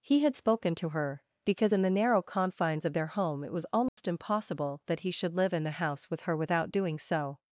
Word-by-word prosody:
He 290 Hz, +1 st, +4 dB
had 295 Hz, -3 st, +4 dB
spoken 220 Hz, -9 st, +1 dB
to 165 Hz, -1 st, -3 dB
her, 140 Hz, -3 st, -3 dB, 0.2 s
because 210 Hz, +1 st, +3 dB
in 200 Hz, -, +5 dB
the 190 Hz, 0 st, +3 dB
narrow 210 Hz, +1 st, +4 dB
confines 180 Hz, -4 st, -1 dB
of 165 Hz, -, 0 dB
their 160 Hz, -2 st, 0 dB
home 160 Hz, -5 st, -2 dB
it -, -, -9 dB
was 170 Hz, 0 st, -3 dB
almost 240 Hz, -1 st, 0 dB
impossible 170 Hz, -6 st, -2 dB
that 165 Hz, -2 st, -1 dB
he 185 Hz, -, -3 dB
should 175 Hz, -1 st, 0 dB
live 185 Hz, -1 st, +2 dB
in 165 Hz, -, 0 dB
the 155 Hz, +3 st, -4 dB
house 145 Hz, -2 st, -2 dB
with 165 Hz, -, -4 dB
her 170 Hz, -3 st, -1 dB
without 165 Hz, +1 st, 0 dB
doing 180 Hz, -6 st, -1 dB
so. 145 Hz, -3 st, -2 dB
175 Hz, 230 wpm, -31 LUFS, 155-195 Hz, 0.2 s, in